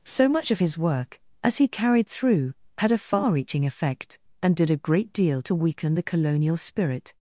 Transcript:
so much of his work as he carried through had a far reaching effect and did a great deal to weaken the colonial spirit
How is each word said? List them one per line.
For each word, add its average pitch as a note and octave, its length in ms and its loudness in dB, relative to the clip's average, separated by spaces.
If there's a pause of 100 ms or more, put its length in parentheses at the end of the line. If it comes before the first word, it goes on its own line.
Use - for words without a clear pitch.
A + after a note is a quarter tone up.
so - 240 2
much D#4 240 0
of G3+ 120 0
his D#3+ 180 2
work D3+ 420 -2 (220)
as - 160 0
he C#4+ 100 4
carried A#3 400 0
through D#3 460 0 (240)
had A3 140 0
a A3+ 60 2
far C#4 340 0
reaching C#3+ 340 -2
effect - 540 -6 (220)
and F3+ 120 2
did D#3+ 160 2
a D#3 60 4
great E3+ 380 -2
deal D#3+ 280 0
to F#3+ 120 -2
weaken D#3+ 400 -2
the F3 80 0
colonial D#3 560 0
spirit - 560 -4 (160)